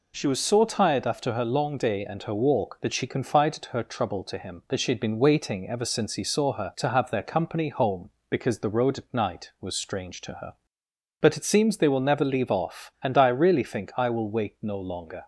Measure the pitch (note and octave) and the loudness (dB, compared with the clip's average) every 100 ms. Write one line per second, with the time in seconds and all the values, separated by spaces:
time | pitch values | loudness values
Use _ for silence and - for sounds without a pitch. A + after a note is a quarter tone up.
0 | _ - D3+ C3+ - G#3 A3 - F#3 C3+ | _ -4 0 0 4 4 4 4 4 4
1 | A#2 A2 C3 A2+ A#2 C3+ D3 C#3+ B2 G2 | 0 -2 -2 -2 0 0 -2 0 0 0
2 | G2+ G2+ - G#2 C3+ B2+ - - A#2 - | -4 -8 -6 0 2 2 0 -4 -4 -4
3 | - C3+ B2 D3 D3+ - - B2 A2+ - | -4 -4 2 2 2 -2 -6 -6 -6 -4
4 | A#2 G2+ - F#2 F#2+ F2 _ A#2 - A2+ | -4 -4 -6 -10 -10 -14 _ -4 -2 0
5 | A2 A2 C#3+ D3+ - G2+ F2+ A#2 A#2+ - | -2 4 4 4 0 -8 -6 -6 -4 -4
6 | G#2 - G2 - C#3 A2 F#2 - C3 A3 | -4 -4 -4 0 -2 -2 -8 -4 0 0
7 | A3 G2+ - E3 E3 E3 D3+ - A2+ F#2 | 0 -4 -2 -4 -2 -2 -4 0 0 0
8 | F#2 _ _ A#2+ C3+ A2 A2 G#2+ C3 C3 | -10 _ _ -2 0 -2 -2 2 2 0
9 | - B2 G2+ F2 - _ F#2+ - - G2+ | -6 -2 -2 -4 -18 _ -8 -8 -6 -6
10 | F2+ - - - - - _ _ _ _ | -8 -12 -12 -12 -14 -14 _ _ _ _
11 | _ _ D#3 D3+ - G#3 A3 - D#3 C3+ | _ _ 2 2 2 4 4 4 2 4
12 | C3 C#3+ C#3 B2+ B2 G2 F2 - - _ | 2 2 2 0 2 0 0 -8 -18 _
13 | C3+ C3+ B2+ B2 F3 E3 A2 A2 F#2+ - | 2 6 6 6 4 4 0 -6 -6 -2
14 | B2 A#2 G#2+ A2 G#2 _ G#2+ G2+ F#2 F2 | -2 0 0 -2 -2 _ -6 -6 -6 -8
15 | E2 - | -8 -12